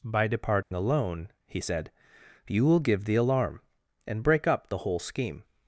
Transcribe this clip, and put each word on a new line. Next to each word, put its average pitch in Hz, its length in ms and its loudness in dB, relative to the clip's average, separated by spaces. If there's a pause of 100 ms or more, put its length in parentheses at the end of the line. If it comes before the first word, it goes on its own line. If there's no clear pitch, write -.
"By 110 220 0
departing 107 500 0
alone," 90 560 -2 (160)
he - 140 -6
said, 82 320 -4 (560)
"you 110 180 2
will 165 140 6
give 110 240 2
the 107 140 2
alarm 120 440 0 (460)
and 110 160 -4
break 156 240 2
up 151 220 -2
the 95 180 -6
whole 90 120 -2
scheme." 92 440 -8 (240)